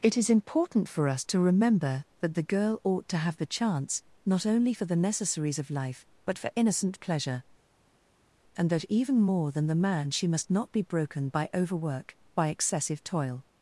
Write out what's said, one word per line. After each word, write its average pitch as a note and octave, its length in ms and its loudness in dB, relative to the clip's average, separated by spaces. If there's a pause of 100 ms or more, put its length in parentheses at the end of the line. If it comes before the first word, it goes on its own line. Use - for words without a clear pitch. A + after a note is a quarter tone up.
It A3+ 160 4
is A#3 140 4
important A3+ 580 2
for D3+ 180 0
us C3 180 -2
to - 140 0
remember F3+ 640 2 (160)
that E3 120 -2
the D#3+ 160 -2
girl G#3 340 0
ought F#3 260 -2
to F3+ 80 -2
have E3 200 -2
the - 80 -4
chance, E3+ 560 -2 (240)
not F#3+ 220 0
only A#3 260 2
for G#3+ 120 -4
the F3 100 -2
necessaries E3+ 640 -2
of C#3 100 -8
life, C3 380 -6 (180)
but F#3+ 140 -2
for - 160 -6
innocent G3 480 0
pleasure; C#3 440 -4 (1120)
and F3 120 2
that E3 200 0
even A#3+ 320 2
more F3+ 320 2
than D3+ 140 0
the D#3+ 140 2
man E3 300 0
she - 160 -2
must E3 240 -2
not G3 220 0
be G#3+ 100 0
broken D3 460 -2
by D3+ 240 -2
overwork, E3 640 -4 (180)
by D#3+ 140 2
excessive D3+ 520 -4
toil. C3 440 -4 (160)